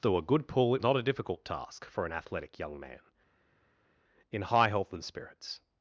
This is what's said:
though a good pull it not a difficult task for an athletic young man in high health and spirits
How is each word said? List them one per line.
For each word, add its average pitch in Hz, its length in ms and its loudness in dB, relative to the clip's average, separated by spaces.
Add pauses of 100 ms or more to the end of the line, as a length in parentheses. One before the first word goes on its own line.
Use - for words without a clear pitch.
though 98 160 4
a 85 60 2
good 143 240 2
pull 123 260 2
it 131 100 0
not 131 160 4
a 120 60 0
difficult 113 420 -4
task - 400 -8
for 92 220 -4
an 82 60 -6
athletic 82 440 -8
young 76 220 -10
man 64 200 -16 (1300)
in 107 120 -4
high 117 260 6
health 101 240 0
and 82 100 -8
spirits - 580 -14 (200)